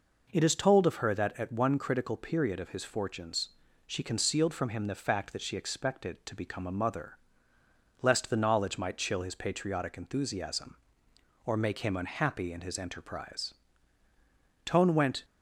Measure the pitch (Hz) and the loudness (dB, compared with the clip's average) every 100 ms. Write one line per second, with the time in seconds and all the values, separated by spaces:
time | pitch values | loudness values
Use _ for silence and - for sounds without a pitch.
0 | _ _ _ 175 156 - 196 202 170 - | _ _ _ 2 4 4 8 8 6 2
1 | 113 101 101 - 110 117 131 139 - 127 | 0 2 0 -2 -6 0 2 2 0 -2
2 | 120 110 - 165 131 90 87 95 - 110 | -2 -8 -4 0 0 -2 -6 -8 -6 -4
3 | 98 - 85 - - _ _ _ _ - | -4 -6 -6 -4 -4 _ _ _ _ -8
4 | - 113 - 151 160 - 127 110 104 95 | -4 0 2 2 0 0 -4 -2 -4 -4
5 | - 104 - - - 95 - - 131 131 | 0 0 -2 -8 -6 -6 -6 -2 -4 -2
6 | 92 82 - 101 90 - 90 95 113 87 | -8 -8 -12 -10 -8 -6 -4 0 0 -2
7 | - - _ _ _ _ _ _ _ _ | -12 -16 _ _ _ _ _ _ _ _
8 | 127 120 - 113 110 110 98 - 90 - | 4 4 2 2 4 4 2 -2 -4 -4
9 | - 98 92 - 101 - 98 92 87 - | -2 -2 -4 -6 -6 -4 -4 -4 -4 -8
10 | 87 135 127 101 78 - - - _ _ | -4 -2 -2 -4 -4 -6 -8 -20 _ _
11 | _ _ _ _ - 110 110 101 110 92 | _ _ _ _ -2 2 2 0 -2 -2
12 | 90 - 147 - 90 85 87 98 92 - | -4 0 -2 0 -6 -6 -8 -8 -8 -10
13 | - 82 73 - - - _ _ _ _ | -10 -10 -10 -10 -10 -12 _ _ _ _
14 | _ _ _ _ _ _ - 170 180 156 | _ _ _ _ _ _ 2 6 6 6
15 | 139 - - _ | 2 0 -12 _